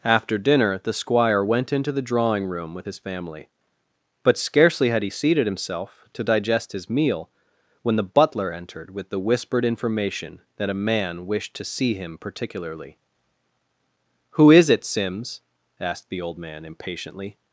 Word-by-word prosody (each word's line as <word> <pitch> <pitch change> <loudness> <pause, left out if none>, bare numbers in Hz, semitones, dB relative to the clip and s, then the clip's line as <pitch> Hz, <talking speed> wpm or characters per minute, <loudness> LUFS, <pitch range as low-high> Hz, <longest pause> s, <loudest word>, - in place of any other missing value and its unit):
After 115 -1 +2
dinner 105 -5 +3
the 110 - -3
Squire 115 -5 +2
went 120 +5 0
into 140 +1 -1
the 140 -1 -2
drawing 115 -5 0
room 85 -3 -7
with 90 +2 -12
his 100 - -9
family, 90 -5 -10 0.7
but - - +4
scarcely 150 -4 +4
had 115 -2 0
he 100 - -4
seated 150 - +1
himself, 95 -3 -5 0.2
to - - -6
digest 115 +1 0
his 95 -2 -9
meal, 140 +3 0 0.5
when 115 -2 +1
the 110 - 0
butler 100 - +2
entered 85 +1 -13
with 100 -1 -9
the 100 - -4
whispered 120 +4 0
information 110 -3 -3 0.2
that 100 -1 -3
a - - -3
man 100 -4 -2
wished 105 +2 -4
to - - -9
see 125 -4 -1
him 90 -5 -10
particularly. 80 0 -10 1.3
"Who 150 0 +9
is 165 -1 +9
it, - - +4
Sims?" 105 +3 -4 0.4
asked - - -6
the 95 - -7
old 85 -1 -8
man, 80 -2 -12
impatiently. 95 +5 -11
105 Hz, 160 wpm, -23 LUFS, 95-120 Hz, 1.3 s, Who